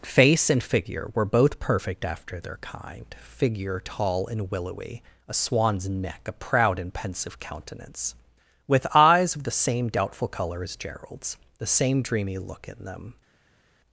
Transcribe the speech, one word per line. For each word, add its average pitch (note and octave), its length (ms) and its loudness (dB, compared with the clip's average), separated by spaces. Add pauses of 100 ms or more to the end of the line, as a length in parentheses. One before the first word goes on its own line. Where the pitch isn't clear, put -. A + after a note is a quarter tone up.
Face C#3+ 460 6
and C3 140 2
figure - 520 -2
were G#2+ 120 0
both B2 340 2
perfect - 440 -2
after E2+ 360 -8
their - 220 -12
kind, - 580 -14
figure G2 640 -4
tall F#2 440 -2
and G#2+ 240 -4
willowy, F#2 500 -6 (260)
a - 60 -8
swan's G#2+ 540 2
neck, F#2+ 400 -6
a - 60 -8
proud G#2 460 2
and F2+ 140 -8
pensive - 460 -6
countenance, - 760 -10 (520)
with C3+ 260 2
eyes E3+ 420 8
of D3 80 -10
the A#2 80 -4
same B2 380 2
doubtful - 380 -2
colour F2 360 -6
as F2 120 -8
Gerald's, - 600 -10 (220)
the - 80 -6
same C3+ 340 4
dreamy G2+ 360 -2
look F#2+ 300 -10
in G2 160 -14
them. F#2 320 -12 (800)